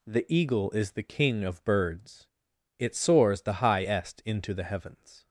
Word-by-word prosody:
The 115 +2 -1
eagle 125 - +1
is 105 -1 -2
the 110 - -6
king 115 -1 +1
of 90 -2 -6
birds, 95 -4 -2 0.5
it 120 -1 -3
soars 100 - +5
the 105 - -2
high 95 -1 +3
est 95 -2 -3
into 105 -2 -4
the 95 -1 -6
heavens. 95 0 -11
105 Hz, 170 wpm, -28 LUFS, 95-110 Hz, 0.5 s, soars